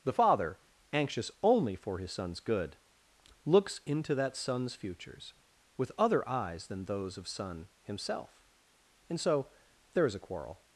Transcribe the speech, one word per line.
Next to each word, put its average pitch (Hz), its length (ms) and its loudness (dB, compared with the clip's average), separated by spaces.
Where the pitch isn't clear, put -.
The 131 100 0
father, 110 460 4
anxious 143 380 -2
only 190 340 4
for 92 220 -4
his 92 140 -6
son's 87 300 -6
good, 92 380 -2
looks 196 400 4
into 147 300 -2
that 131 220 -2
son's 127 380 -4
futures 85 580 -12
with 127 200 -2
other 208 300 4
eyes 98 400 -4
than 95 180 -6
those 98 320 -4
of 92 100 -12
son 87 420 -8
himself, - 680 -8
and 165 120 -4
so 147 300 2
there 175 120 6
is 104 100 2
a 95 40 -8
quarrel. 78 460 -10